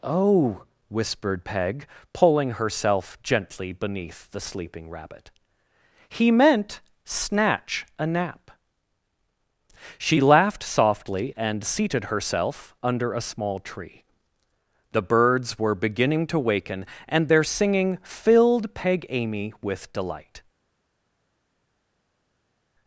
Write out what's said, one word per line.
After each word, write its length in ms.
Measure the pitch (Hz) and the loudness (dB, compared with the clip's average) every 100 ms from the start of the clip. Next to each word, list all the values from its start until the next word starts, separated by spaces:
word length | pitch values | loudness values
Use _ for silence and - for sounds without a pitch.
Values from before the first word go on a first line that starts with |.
"Oh!" 600 | - 165 202 196 127 95 - _ _ | -2 0 4 4 4 -2 -14 _ _
whispered 560 | 107 107 - 101 95 | -4 -4 -4 -4 -4
Peg, 440 | - 98 90 131 - - _ | -4 -4 -4 -4 -14 -20 _
pulling 400 | - 175 151 135 | 4 4 6 0
herself 680 | 107 110 - 107 98 - - | -2 -4 0 2 2 -2 -16
gently 480 | - 117 92 - 92 | -2 -2 -2 -10 -10
beneath 580 | 92 104 98 85 - - | -6 -6 -6 -8 -14 -14
the 100 | 101 | -10
sleeping 500 | - 98 85 85 82 | -8 -8 -10 -12 -14
rabbit. 420 | 82 80 - - _ _ _ _ _ _ _ _ | -14 -14 -18 -20 _ _ _ _ _ _ _ _
"He 220 | - 233 | 2 4
meant 500 | 233 294 240 202 - _ _ | 6 6 4 -2 -14 _ _
snatch 800 | - - - 208 214 123 - - - - | -10 -6 -2 0 0 0 -4 -10 -10 -6
a 80 | 160 | -4
nap." 460 | 170 175 - - _ _ _ _ _ _ _ _ _ _ _ _ - - - | -2 -4 -10 -20 _ _ _ _ _ _ _ _ _ _ _ _ -20 -20 -10
She 220 | - 156 | 0 4
laughed 420 | 135 151 202 - | 8 6 6 -4
softly 720 | - - 110 104 - 95 123 - | -2 2 2 2 -4 -4 -6 -4
and 280 | 110 107 | -4 -2
seated 400 | - - 214 127 | -4 -2 -2 -2
herself 720 | - 104 - 90 98 - - _ | -2 -4 -2 -2 -2 -4 -20 _
under 320 | 123 123 120 | -4 -2 -4
a 80 | 113 | -6
small 380 | - - 104 98 | -8 -6 -6 -6
tree. 460 | - - 85 - _ _ _ _ _ _ _ _ _ | -10 -14 -16 -18 _ _ _ _ _ _ _ _ _
The 100 | 113 | -4
birds 560 | 98 113 120 127 123 - | 2 4 4 2 -4 -4
were 160 | 110 | -2
beginning 540 | 98 110 107 131 156 160 | 0 -4 0 0 0 -2
to 100 | 165 | -2
waken 480 | 117 104 - 95 95 - - | 0 -2 -4 -12 -12 -20 -2
and 200 | 160 151 | -2 4
their 160 | 160 | 2
singing 540 | 151 - 202 196 190 185 | 2 0 0 0 0 -4
filled 720 | - - - 226 240 240 208 | -10 -2 4 6 6 2 -2
Peg 320 | - 185 185 - | -4 -2 -2 -4
Amy 460 | 127 113 107 104 - | -4 -4 -4 -8 -6
with 280 | 101 92 - | -6 -6 -6
delight. 500 | 104 92 78 - - _ _ _ _ _ _ _ _ _ _ _ _ _ _ _ _ _ _ _ _ _ _ _ _ | -6 -6 -8 -14 -20 _ _ _ _ _ _ _ _ _ _ _ _ _ _ _ _ _ _ _ _ _ _ _ _